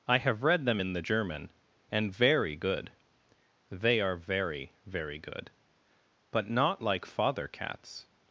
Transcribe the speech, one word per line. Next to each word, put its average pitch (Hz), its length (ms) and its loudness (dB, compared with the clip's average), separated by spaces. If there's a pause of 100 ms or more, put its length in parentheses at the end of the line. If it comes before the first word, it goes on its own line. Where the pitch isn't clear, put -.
I 123 100 4
have 123 260 0
read 156 220 2
them 113 160 2
in 92 140 -2
the 87 80 -2
German 85 520 -2 (380)
and 107 240 -2
very 120 420 2
good 92 360 -4 (800)
they 113 300 2
are 95 160 0
very, 85 560 -4 (120)
very 78 340 -6
good - 320 -12 (800)
but 104 200 0
not 139 320 2
like 98 240 0
Father 107 420 0
Cats. - 580 -10 (240)